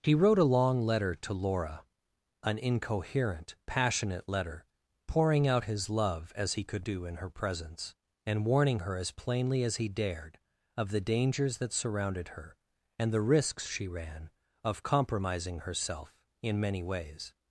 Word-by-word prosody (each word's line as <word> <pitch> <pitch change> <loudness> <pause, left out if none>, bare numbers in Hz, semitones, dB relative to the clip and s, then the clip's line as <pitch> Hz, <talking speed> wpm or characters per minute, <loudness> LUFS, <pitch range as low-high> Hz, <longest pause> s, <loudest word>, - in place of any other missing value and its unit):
He 150 -1 +7
wrote 200 +5 +7
a 145 -7 +7
long 125 0 +5
letter 110 -5 +2
to 105 - -6
Laura, 90 -5 -2 0.6
an 110 0 0
incoherent, 110 - -2
passionate 110 -7 +1
letter, 90 -4 -4 0.4
pouring 155 -3 +5
out 125 -4 +3
his 105 -2 -3
love 95 -6 -1
as 100 -3 0
he 105 - -3
could 105 -1 -7
do 95 -4 -4
in 85 0 -8
her 95 +1 -8
presence, 85 -5 -6 0.3
and 105 0 0
warning 135 -1 +5
her 95 -2 -4
as 90 -1 -3
plainly 125 +3 0
as 115 -4 0
he 115 -2 -1
dared 90 -7 -4 0.4
of 110 -3 -2
the 105 -1 0
dangers 130 +4 +2
that 125 -3 -4
surrounded 100 -6 -1
her, - - -15 0.4
and 115 0 +1
the 110 - +3
risks 145 +5 +3
she 100 - -4
ran 80 -2 -10 0.3
of - - -3
compromising 90 - 0
herself - - -5 0.2
in 105 -3 -1
many 100 -4 -1
ways. 85 -4 -7
105 Hz, 160 wpm, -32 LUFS, 90-125 Hz, 0.6 s, He